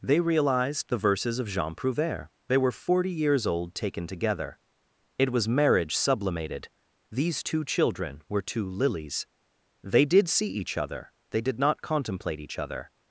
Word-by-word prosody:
They 145 +4 +4
realized 145 -5 +2
the 120 - +1
verses 105 +3 +1
of 125 - -2
Jean 85 -5 -3
Prouvaire; 150 +5 -2 0.2
they 130 - +4
were 130 -1 +3
forty 180 +6 +1
years 145 -7 +2
old 85 +1 -2
taken 90 -5 -4
together. 95 -1 -3 0.6
It 135 0 +3
was 120 -3 +1
marriage 120 - +3
sublimated; 95 -11 0 0.4
these 145 +6 -1
two 155 -1 -1
children 75 - -1
were 105 -1 -1
two 100 0 -4
lilies. 95 - -2 0.6
They 120 +8 +5
did 180 +3 +6
see 210 +4 +4
each 105 - -4
other, - - -5 0.2
they 110 - 0
did 130 0 -2
not 145 +2 +2
contemplate 105 - -3
each 75 - -8
other. - - -7
125 Hz, 160 wpm, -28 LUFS, 95-145 Hz, 0.6 s, did